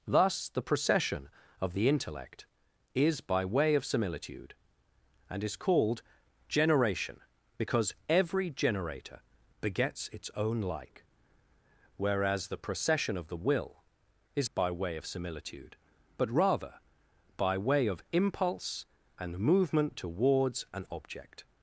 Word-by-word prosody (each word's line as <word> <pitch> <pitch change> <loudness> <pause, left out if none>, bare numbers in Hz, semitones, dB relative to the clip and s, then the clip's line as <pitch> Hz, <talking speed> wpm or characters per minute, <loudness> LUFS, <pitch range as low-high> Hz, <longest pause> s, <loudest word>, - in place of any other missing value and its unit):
Thus - - +4
the - - -2
procession 70 - +1 0.3
of 95 -2 -2
the 100 +6 +2
intellect 145 +1 -1 0.5
is 150 +3 +3
by 95 0 0
way 145 +10 +4
of 140 -1 +1
similitude, 105 -10 -3 0.7
and 100 +3 -5
is 105 -1 -2
called 120 - +2 0.5
generation, 140 - +3 0.4
because 110 -3 +1 0.2
every 185 +2 +3
generator 95 - -2 0.4
begets - - -1
its - - -10
own 110 +2 0
like; 80 -9 -7 0.9
whereas 100 -1 +1
the - - -6
procession 155 -9 0
of 85 -4 -6
the 85 - -7
will 85 - -1 0.5
is 140 -5 +1
by 90 - +1
way 90 -1 -3
of 80 - -9
similitude, 85 -4 -8 0.4
but - - 0
rather - - +2 0.6
by 95 -1 +1
way 130 +4 +3
of 90 -5 -3
impulse 185 0 0 0.3
and 90 0 -6
movement 155 - +3
towards 130 +8 +1
an - - -6
object. - - -11
110 Hz, 120 wpm, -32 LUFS, 95-145 Hz, 0.9 s, Thus